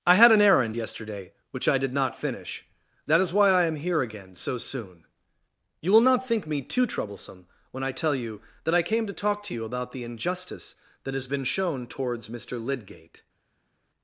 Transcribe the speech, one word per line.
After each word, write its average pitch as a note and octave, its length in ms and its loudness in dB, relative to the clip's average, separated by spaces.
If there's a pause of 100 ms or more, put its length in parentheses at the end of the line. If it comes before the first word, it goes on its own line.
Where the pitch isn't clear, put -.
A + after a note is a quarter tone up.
"I F3+ 80 6
had A3+ 160 8
an G#3 100 6
errand C3 360 4
yesterday G#2+ 580 -6 (180)
which - 160 -2
I C#3+ 100 2
did C3 160 0
not C3+ 220 0
finish; A2+ 500 -6 (420)
that D#3+ 120 4
is E3+ 140 0
why G3+ 160 6
I F3+ 160 4
am D#3+ 100 0
here D#3 260 0
again G#2 320 -6
so B2+ 240 -2
soon. F#2+ 460 -6 (800)
You E3+ 100 0
will G#3+ 80 8
not B3+ 260 4
think A3 220 -2
me D3+ 140 0
too B3+ 260 2
troublesome G2 600 -6 (260)
when C3 100 -4
I C3+ 80 -2
tell D3 240 0
you A2+ 260 -6 (220)
that E3 120 2
I F3+ 60 6
came A3 260 0
to G3 60 -6
talk G#3 300 -2
to - 100 -8
you A2+ 120 -4
about B2 260 -4
the B2 140 -6
injustice A#2+ 680 -4 (280)
that C3+ 120 -4
has B2 120 -4
been C#3 160 -2
shown C#3+ 420 -2
towards A#2+ 440 -4
Mister A#2 300 -6
Lydgate. G#2+ 640 -8 (800)